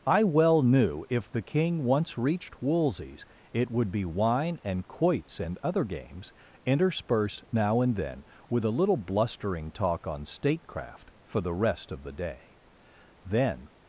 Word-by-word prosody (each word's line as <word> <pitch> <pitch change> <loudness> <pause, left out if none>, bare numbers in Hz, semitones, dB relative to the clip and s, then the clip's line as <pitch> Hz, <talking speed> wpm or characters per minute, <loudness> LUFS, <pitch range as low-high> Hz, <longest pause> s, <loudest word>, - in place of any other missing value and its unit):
I 215 - +6
well 160 -4 +6
knew 125 -1 +4
if 120 -3 -1
the 115 0 -3
king 160 0 0
once 135 +6 +2
reached 155 +10 -2
Wolsey's, 130 - -1 0.3
it 120 +2 0
would 115 -4 0
be 100 +1 -1
wine 115 - 0
and 95 -2 -4
quoits 170 -5 0
and 85 +2 -5
other - - 0
games, - - -10 0.3
interspersed 130 - +1
now 110 +1 +3
and 125 -1 +2
then 70 -8 -6 0.2
with 120 -2 0
a 110 - +2
little 185 - +3
blustering 95 - -2
talk 85 +1 -2
on 75 -1 -6
statecraft, 145 - -4
for - - -2
the 85 -1 -3
rest 110 +6 -1
of 70 - -9
the 70 0 -11
day. - - -9 0.7
Then 60 - 0
120 Hz, 155 wpm, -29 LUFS, 95-150 Hz, 0.7 s, I